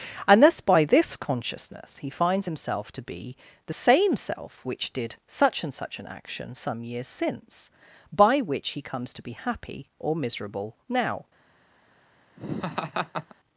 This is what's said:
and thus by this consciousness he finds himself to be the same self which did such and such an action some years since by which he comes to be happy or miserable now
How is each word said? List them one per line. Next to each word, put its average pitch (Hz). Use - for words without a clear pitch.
and 208
thus 320
by 165
this 277
consciousness -
he 139
finds 190
himself 123
to 127
be 117
the 160
same 311
self -
which -
did 117
such -
and 147
such -
an -
action -
some 117
years 120
since -
by 220
which 147
he -
comes 123
to -
be 120
happy -
or 156
miserable 107
now 220